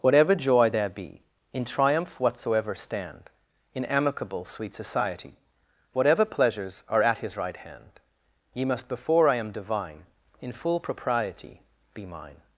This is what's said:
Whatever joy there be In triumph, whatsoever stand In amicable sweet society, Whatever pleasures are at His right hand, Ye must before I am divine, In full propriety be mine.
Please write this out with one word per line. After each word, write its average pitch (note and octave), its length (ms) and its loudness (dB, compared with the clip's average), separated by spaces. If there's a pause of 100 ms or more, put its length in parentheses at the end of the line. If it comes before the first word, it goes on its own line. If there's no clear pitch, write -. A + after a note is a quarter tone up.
Whatever D3 320 6
joy C3 360 4
there G#2 200 0
be F#2 320 -12 (320)
In B2+ 100 -4
triumph, C#3+ 560 0
whatsoever A2 540 0
stand - 560 -10 (460)
In B2+ 100 -4
amicable C#3 600 -2
sweet - 280 -10
society, F#2+ 640 -6 (560)
Whatever D3+ 320 4
pleasures G#2+ 640 0
are A2 140 4
at A2+ 160 2
His G#2+ 180 -8
right F2+ 180 -6
hand, C#2 440 -20 (540)
Ye B2+ 120 -4
must C3 220 -2
before D#3 420 2
I C3 60 2
am A2 160 -6
divine, F#2+ 540 -6 (360)
In B2 120 -8
full C3 260 -2
propriety A#2+ 840 -4 (320)
be G#2 120 -10
mine. D#2 360 -14 (160)